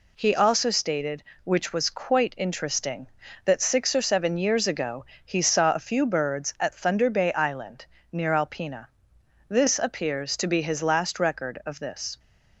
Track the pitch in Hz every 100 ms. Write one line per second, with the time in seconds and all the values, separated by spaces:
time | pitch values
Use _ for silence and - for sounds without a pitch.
0 | _ - 214 - 208 226 247 208 - 147
1 | 143 147 - - - 180 - 170 - -
2 | - 254 240 - 185 170 151 - 139 117
3 | 131 - - - - 185 - 254 - 269
4 | - 196 170 170 190 226 214 156 123 123
5 | - - - 185 170 - 160 175 - 240
6 | 277 175 147 139 143 - 160 - 180 202
7 | 247 208 175 156 151 135 104 123 - -
8 | _ 170 165 156 151 - 160 123 120 _
9 | _ _ _ _ _ 214 269 - 247 -
10 | 160 139 139 - 185 170 156 151 160 160
11 | 180 - 170 - 131 120 - 143 143 -
12 | - - _ _ _ _